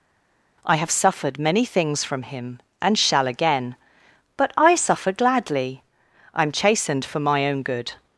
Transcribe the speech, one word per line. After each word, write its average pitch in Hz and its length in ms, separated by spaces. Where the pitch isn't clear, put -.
I 165 100
have 156 160
suffered 143 480
many 170 260
things 156 380
from 131 200
him, 123 360
and 202 180
shall 135 300
again. 127 480
But - 220
I 330 180
suffer 190 380
gladly. 156 720
I 160 80
am 151 80
chastened 160 540
for - 160
my 143 240
own 139 180
good. 123 300